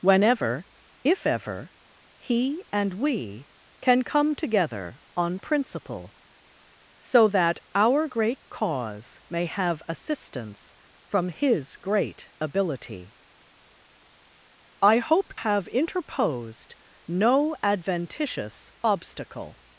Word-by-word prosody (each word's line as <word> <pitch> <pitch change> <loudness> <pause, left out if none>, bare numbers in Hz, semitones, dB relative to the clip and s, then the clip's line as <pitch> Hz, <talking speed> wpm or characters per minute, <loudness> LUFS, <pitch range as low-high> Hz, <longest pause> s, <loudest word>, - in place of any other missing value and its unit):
Whenever, 190 - +4 0.4
if 340 +8 +3
ever, - - -2 0.5
he 265 +9 -1
and 205 -2 0
we 190 - -3 0.3
can 250 -1 +6
come 295 +4 +2
together 160 - -1
on 175 +1 0
principle, 290 +4 -4 0.8
so 235 -4 +6
that 175 -5 +2
our 245 +10 +4
great 235 -2 0
cause 115 -7 -4
may 170 0 -1
have 170 -3 -1
assistance 130 - -4 0.3
from 185 -3 0
his 175 - +1
great 200 +2 -2
ability, 145 - -3 1.7
I 210 +3 +8
hope 320 +11 +2
have 205 -4 0
interposed 160 - -2 0.3
no 250 - +3
adventitious 185 - -2
obstacle. 205 -6 -3
200 Hz, 90 wpm, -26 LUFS, 165-255 Hz, 1.7 s, I